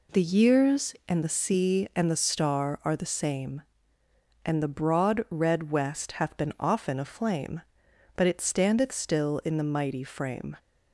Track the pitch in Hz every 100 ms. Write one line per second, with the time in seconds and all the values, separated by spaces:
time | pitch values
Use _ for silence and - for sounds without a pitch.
0 | _ 196 170 190 233 254 269 277 - -
1 | - 175 160 - - 185 185 190 202 -
2 | 170 160 - - 151 139 143 147 156 156
3 | 170 - 151 135 135 139 - _ _ _
4 | _ _ _ _ - 160 151 143 156 165
5 | 196 220 - 160 165 165 156 147 139 147
6 | - - 156 - 147 - 151 220 - 131
7 | 139 - 226 170 - 170 - _ _ _
8 | _ - 180 175 - - 190 226 262 -
9 | - 156 147 147 165 156 151 147 139 135
10 | 135 - 135 123 139 151 _ _ _